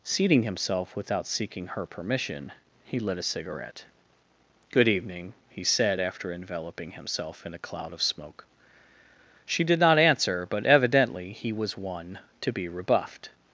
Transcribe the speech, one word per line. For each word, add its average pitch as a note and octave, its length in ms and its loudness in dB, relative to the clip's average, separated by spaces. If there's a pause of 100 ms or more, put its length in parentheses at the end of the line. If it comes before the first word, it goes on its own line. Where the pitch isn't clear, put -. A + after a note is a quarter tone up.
Seating F3 400 4
himself F#2 520 -2
without G2 320 -2
seeking F#2 400 -6
her F#2+ 180 -6
permission, F2 640 -4 (340)
he C3 140 -4
lit G2+ 180 -2
a F2 60 -6
cigarette. D#2+ 600 -8 (880)
"Good B2 160 6
evening," F#2 460 -2 (160)
he - 140 -10
said, G2 380 2
after F#2 320 -4
enveloping F2 600 -8
himself - 540 -10
in E2+ 80 -8
a E2+ 40 -12
cloud E2+ 340 -10
of E2 100 -8
smoke. - 440 -6 (1000)
She - 180 -2
did E3 160 2
not E3 180 8
answer, G#2+ 500 4
but G#2 180 -2
evidently A#2+ 680 4
he A2+ 200 -4
was G#2+ 240 -4
one F2+ 440 -8 (200)
to A#2+ 120 -2
be F#2 160 -4
rebuffed. F#2 600 0 (240)